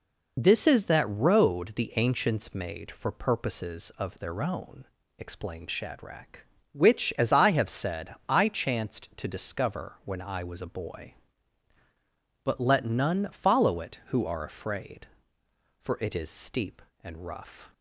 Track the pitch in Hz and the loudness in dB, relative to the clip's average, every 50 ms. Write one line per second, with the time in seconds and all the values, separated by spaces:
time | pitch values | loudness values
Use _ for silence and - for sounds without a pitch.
0 | _ _ _ _ _ _ _ - 117 180 220 226 - 320 277 226 190 - 160 156 | _ _ _ _ _ _ _ 2 6 6 6 8 8 6 6 6 6 4 2 2
1 | 127 107 101 104 117 165 202 226 185 101 87 87 87 107 - - 117 - - 110 | 4 0 -2 2 4 6 6 6 6 4 4 0 -6 -6 -4 -4 -4 -2 0 0
2 | 117 123 123 - - 120 110 107 - - - 98 90 87 90 90 87 - - - | 2 2 0 0 0 0 0 0 -4 -6 -6 -6 -6 -6 -8 -10 -12 -14 -16 -6
3 | - 104 - _ - - 120 - - 95 - - 90 87 85 85 - - - - | -6 -6 -6 _ 0 0 0 0 0 -4 -4 -4 -4 -6 -6 -6 -8 -10 -6 -6
4 | 101 95 - - 101 85 82 98 127 180 180 113 - - - 131 131 _ _ _ | -6 -6 -6 -8 -8 -8 -4 -4 -4 -4 -4 -6 -8 -12 -16 -20 -20 _ _ _
5 | _ _ _ - - - - - - 92 82 82 87 - - - 107 80 76 - | _ _ _ -14 -12 -12 -10 -8 -8 -8 -8 -8 -8 -8 -8 -6 -6 -8 -10 -12
6 | - - - - - _ - - - _ _ _ _ _ - 143 156 214 254 - | -14 -14 -14 -16 -18 _ -20 -20 -20 _ _ _ _ _ -2 6 6 6 6 6
7 | - - - - 123 107 143 139 170 208 170 143 110 - - - - 98 82 80 | 0 -2 2 2 4 6 6 6 6 6 4 2 2 2 0 -2 -2 -2 -4 -6
8 | 82 - - - _ - 131 160 202 220 214 - - 143 123 113 110 101 - - | -10 -12 -14 -14 _ 0 2 2 2 2 0 -2 -2 -2 -2 -2 -2 -4 -6 -10
9 | - - - - - 101 - - - - - - 131 110 101 - - 95 - _ | -12 -12 -12 -8 -8 -6 -4 -4 -4 -4 -2 -2 -2 -2 -2 -6 -10 -10 -14 _
10 | _ 101 95 90 90 98 95 90 90 87 87 85 90 87 _ 92 87 - - - | _ -8 -6 -6 -6 -6 -6 -6 -6 -8 -8 -10 -10 -10 _ -10 -10 -10 -10 -12
11 | - 120 - _ _ _ _ _ _ _ _ _ _ _ _ _ _ _ _ _ | -16 -18 -20 _ _ _ _ _ _ _ _ _ _ _ _ _ _ _ _ _
12 | _ _ _ _ _ _ _ _ _ 139 - - 123 123 139 131 - 113 113 123 | _ _ _ _ _ _ _ _ _ -4 -2 0 2 2 2 2 2 0 0 2
13 | 135 156 180 196 202 - - - - 190 220 277 214 113 87 85 82 - - - | 2 2 0 0 -2 -4 -8 0 2 2 4 6 4 2 2 0 -6 -10 -12 -20
14 | - - - 127 101 85 85 80 78 76 - - - 107 104 95 85 - - - | -8 -2 -2 -2 0 -2 -4 -6 -6 -10 -12 -10 -8 -6 -6 -6 -8 -12 -16 -18
15 | - - _ _ _ _ _ _ _ _ _ _ _ _ _ _ _ - 123 - | -20 -20 _ _ _ _ _ _ _ _ _ _ _ _ _ _ _ -6 -4 -2
16 | 113 101 - 87 80 - - - - - - 131 101 90 - - - _ _ _ | -4 -4 -4 -4 -4 -4 -4 -4 -4 -4 -4 -4 -4 -4 -8 -18 -20 _ _ _
17 | - 90 82 85 90 87 82 - - - - - - - _ _ | -14 -12 -12 -10 -10 -10 -10 -10 -12 -18 -20 -20 -20 -20 _ _